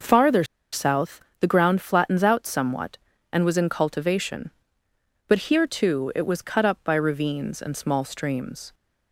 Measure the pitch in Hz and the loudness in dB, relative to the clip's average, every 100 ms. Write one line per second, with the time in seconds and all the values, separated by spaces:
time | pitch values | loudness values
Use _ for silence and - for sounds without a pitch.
0 | - 240 285 226 156 _ _ - 143 139 | 6 6 6 4 0 _ _ -4 0 0
1 | 170 - _ _ 180 185 170 190 - 175 | -2 -10 _ _ 2 4 4 2 2 0
2 | 175 180 202 233 - - 131 127 - - | 2 2 2 2 -2 -4 -2 -4 -8 -12
3 | _ _ _ 170 175 170 170 - 156 - | _ _ _ 0 2 2 0 0 -2 0
4 | 160 190 - - - _ _ _ _ _ | -2 -2 -4 -10 -12 _ _ _ _ _
5 | _ _ _ 208 - 311 330 - 202 139 | _ _ _ 0 2 0 0 0 0 0
6 | 131 - 175 180 - - 214 196 - 156 | -2 -4 -2 -4 -2 0 0 0 -2 0
7 | 156 143 147 143 139 - - 143 - 139 | 0 -2 -4 -4 -8 -8 -10 -6 -2 -2
8 | 131 - 147 131 - - - _ _ _ | -4 -6 -6 -4 -8 -14 -18 _ _ _
9 | _ | _